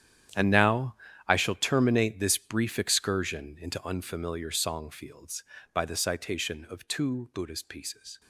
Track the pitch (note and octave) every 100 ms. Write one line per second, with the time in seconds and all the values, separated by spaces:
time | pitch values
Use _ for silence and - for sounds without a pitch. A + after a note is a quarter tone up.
0 | _ _ - G2 G2 G2+ G#2 A#2 C3 -
1 | - - - F#2 - G2 - C3+ B2 A#2
2 | A2 G#2 G2 - _ A2 A2+ - G2+ -
3 | - G2 F2 D#2 C#2+ D2+ F2 E2 F2 F2+
4 | - E2+ E2+ E2+ D#2+ - - D#2+ D2+ -
5 | - - - - _ - - E2+ E2 E2
6 | - F2 - E2+ - D#2 D#2 A2+ - -
7 | C#3+ B2+ A#2+ - E2 D#2+ - - - -
8 | - -